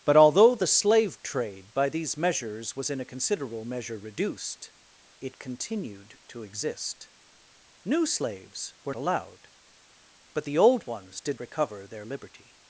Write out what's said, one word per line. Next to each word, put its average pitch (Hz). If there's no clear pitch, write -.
But 147
although 165
the 196
slave 214
trade 101
by 139
these 156
measures 117
was 135
in 139
a 127
considerable 127
measure 120
reduced, 107
it 131
continued 123
to 117
exist; -
new 311
slaves 98
were 135
allowed, 113
but 147
the 143
old 220
ones 95
did 139
recover 104
their 107
liberty. -